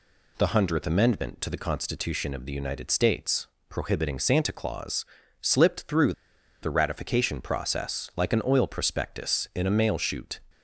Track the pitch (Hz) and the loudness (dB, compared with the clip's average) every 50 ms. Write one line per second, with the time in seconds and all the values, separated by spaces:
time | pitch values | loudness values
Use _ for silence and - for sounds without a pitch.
0 | _ _ _ _ _ _ _ - 101 85 - 110 98 82 85 78 - 82 80 95 | _ _ _ _ _ _ _ 0 0 4 4 2 4 4 2 0 0 2 4 4
1 | 113 123 107 - - 57 - - - 76 78 - - 85 76 71 - - - 76 | 4 4 4 0 -2 -6 -6 -8 -6 -6 -6 -4 -2 -2 -2 -2 -4 -8 -6 -6
2 | - 82 78 - - 76 69 65 64 69 69 69 69 67 69 67 - - - - | -4 -4 -4 -4 -4 -4 -4 -6 -6 -6 -4 -4 -4 -4 -4 -6 -4 -6 0 2
3 | 120 113 80 - - - - - - _ _ _ _ _ - 87 82 - 104 78 | 2 2 2 0 -2 -4 -4 -4 -6 _ _ _ _ _ -6 -6 0 0 0 0
4 | 78 71 69 65 - - 127 156 156 - - - - 58 55 - - - - - | 0 -2 -2 -2 0 2 2 2 2 0 -6 -4 -6 -6 -6 -6 -8 -6 -6 -8
5 | - _ - - _ _ _ _ - - - 131 151 180 180 - - - 147 156 | -8 _ -20 -20 _ _ _ _ -4 0 6 6 6 6 6 -2 -8 -2 2 4
6 | 156 107 85 _ _ _ _ _ _ _ _ _ - 80 73 78 78 71 73 - | 4 4 2 _ _ _ _ _ _ _ _ _ -6 0 2 2 2 2 0 -6
7 | - - 120 123 127 - - 65 - - - - - - - - - - - - | -4 0 2 2 2 2 -4 -6 -4 -4 -4 -4 -2 -4 -4 -4 -4 -4 -6 -8
8 | - - _ - 90 - - 113 - 131 135 135 101 - - - 78 - - - | -10 -8 _ -2 0 2 2 2 2 4 4 4 2 2 -2 -4 -4 -2 -2 -2
9 | - - - - - - - - - - _ 87 90 95 101 110 110 110 90 78 | -4 -4 -8 -10 -4 -4 -4 -4 -4 -6 _ -2 0 2 4 4 4 2 2 0
10 | - - 73 64 - _ - - - - _ _ | -2 -4 -4 -6 -6 _ -14 -14 -14 -20 _ _